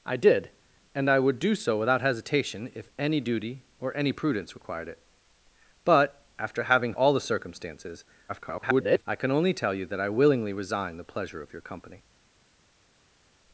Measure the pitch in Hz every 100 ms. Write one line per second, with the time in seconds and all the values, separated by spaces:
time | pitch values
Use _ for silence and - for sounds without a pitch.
0 | - 127 190 110 95 _ _ _ _ 139
1 | 139 135 131 123 180 220 - 107 113 127
2 | 135 117 - 147 - 98 120 - - -
3 | 143 156 120 113 110 131 _ _ 131 139
4 | 143 123 156 107 85 - - 82 82 -
5 | _ _ _ _ _ _ _ _ - 151
6 | 143 - _ - 107 - 123 127 120 110
7 | 135 135 - 107 90 85 87 76 90 85
8 | _ _ - 98 - - - 131 - -
9 | - 107 131 139 185 180 107 98 92 95
10 | 101 107 147 127 107 98 95 104 90 82
11 | 85 110 90 82 73 85 - 90 87 87
12 | _ _ _ _ _ _ _ _ _ _
13 | _ _ _ _ _